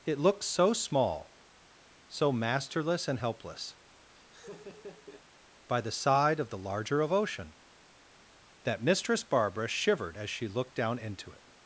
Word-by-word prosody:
It 155 Hz, -3 st, -1 dB
looked 195 Hz, +7 st, +3 dB
so 185 Hz, +1 st, +4 dB
small, -, -, 0 dB, 0.7 s
so 150 Hz, -2 st, +1 dB
masterless 135 Hz, +8 st, -1 dB
and 140 Hz, -4 st, -1 dB
helpless, 115 Hz, -2 st, -6 dB, 1.9 s
by 125 Hz, -, +1 dB
the 115 Hz, -2 st, -6 dB
side 145 Hz, +5 st, +4 dB
of 150 Hz, -, -3 dB
the -, -, -8 dB
larger 105 Hz, +9 st, -1 dB
of 155 Hz, -, 0 dB
ocean, 190 Hz, -, -1 dB, 1.1 s
that -, -, -2 dB
Mistress 195 Hz, +6 st, +3 dB
Barbara 110 Hz, +2 st, +1 dB
shivered 205 Hz, -, +1 dB
as 105 Hz, 0 st, -8 dB
she 115 Hz, -, -4 dB
looked 125 Hz, +5 st, -5 dB
down 115 Hz, +2 st, -1 dB
into 105 Hz, -5 st, -10 dB
it. -, -, -23 dB
135 Hz, 135 wpm, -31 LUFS, 110-170 Hz, 1.9 s, so